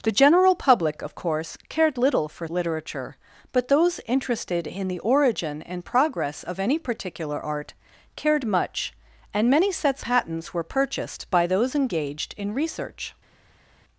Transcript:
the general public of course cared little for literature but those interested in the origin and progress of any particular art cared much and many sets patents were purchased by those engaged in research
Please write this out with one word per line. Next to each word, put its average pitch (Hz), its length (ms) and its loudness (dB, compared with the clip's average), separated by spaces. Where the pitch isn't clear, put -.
the 226 80 2
general 349 440 6
public 190 480 2
of - 100 -8
course 160 460 -4
cared 320 260 2
little 247 320 2
for 160 220 -8
literature 160 640 -4
but 247 160 0
those 330 380 4
interested 185 600 -2
in 185 220 -4
the 180 100 -4
origin 226 640 0
and 180 240 -8
progress 240 580 0
of 180 160 -6
any 226 180 2
particular 165 640 -6
art 147 340 -6
cared 302 280 2
much 185 480 -2
and 220 160 2
many 339 220 4
sets 277 320 -2
patents 165 520 -2
were 170 120 -2
purchased - 680 -4
by 175 160 4
those 208 300 0
engaged 160 600 -2
in 202 180 -6
research - 600 -6